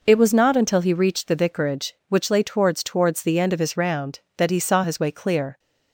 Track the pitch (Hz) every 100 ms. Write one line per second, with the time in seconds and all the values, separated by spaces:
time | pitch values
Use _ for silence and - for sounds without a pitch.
0 | - 220 226 226 247 269 220 185 180 170
1 | 190 - - 156 175 - 147 139 - _
2 | _ 190 - 208 208 214 196 165 - 180
3 | 175 160 170 170 185 175 160 - 175 151
4 | 139 - _ - 170 180 - 185 180 156
5 | 151 - 196 165 139 139 _ _ _